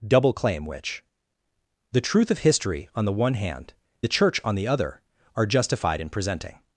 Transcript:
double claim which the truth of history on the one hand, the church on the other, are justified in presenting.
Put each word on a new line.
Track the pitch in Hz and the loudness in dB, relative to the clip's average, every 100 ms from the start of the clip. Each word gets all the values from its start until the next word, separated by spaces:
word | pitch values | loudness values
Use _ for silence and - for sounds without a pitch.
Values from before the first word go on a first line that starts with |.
double | 107 127 135 | 6 6 6
claim | - 117 80 | 2 -2 -2
which | 76 69 - - _ _ _ _ _ _ _ _ _ | -6 -10 -10 -12 _ _ _ _ _ _ _ _ _
the | 127 | -2
truth | - 208 233 | 2 2 2
of | - | 2
history | 156 147 101 76 - | 2 2 -2 -6 -6
on | - | -2
the | 104 | -2
one | 101 123 | 0 0
hand, | 120 98 65 - _ _ _ | 0 -4 -8 -14 _ _ _
the | 117 | -4
church | - 202 - | 2 2 2
on | 113 | -2
the | 101 107 | -2 0
other, | 135 76 - _ _ _ - | -2 -2 -6 _ _ _ -2
are | |
justified | 107 127 120 - 87 80 | 2 2 0 0 0 -2
in | 80 | -4
presenting. | 107 95 85 - - _ | -4 -4 -4 -8 -16 _